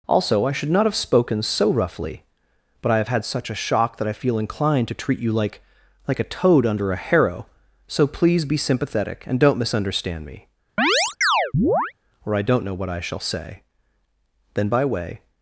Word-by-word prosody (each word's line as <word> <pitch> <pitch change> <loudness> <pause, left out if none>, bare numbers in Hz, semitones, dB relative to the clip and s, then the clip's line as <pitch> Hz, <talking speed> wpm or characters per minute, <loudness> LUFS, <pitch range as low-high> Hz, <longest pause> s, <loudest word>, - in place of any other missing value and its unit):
Also 105 -2 +3
I 135 - 0
should 145 +1 -3
not 195 +6 +4
have 215 -1 +1
spoken 120 - +2
so 110 - +2
roughly, - - -4 0.6
but 120 - +1
I 110 - +4
have 110 +1 -1
had 120 -4 -1
such 120 0 -5
a 110 - -5
shock 115 0 0
that 110 - -2
I - - -1
feel 115 +2 -2
inclined 125 +3 0
to - - -5
treat 135 - -3
you 115 -2 -1
like, 110 -2 -2 0.5
like, - - -1
a - - +1
toad 170 -9 +4
under 100 -3 -1
a - - -2
harrow. 90 - +1 0.4
So 150 - +2
please 170 +3 +2
be 150 +1 -1
sympathetic, 125 -8 -2
and 125 - -1
don't 140 -1 +5
misunderstand 100 -8 -2
me, 75 - -17 1.8
or 105 - -2
I 100 - +1
don't 125 -1 +1
know 95 -1 -5
what 95 0 -6
I 85 -1 -5
shall - - -6
say." - - -6 0.9
Then 105 0 0
by 120 +5 +2
way 90 -11 -5
115 Hz, 185 wpm, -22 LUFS, 105-140 Hz, 1.8 s, don't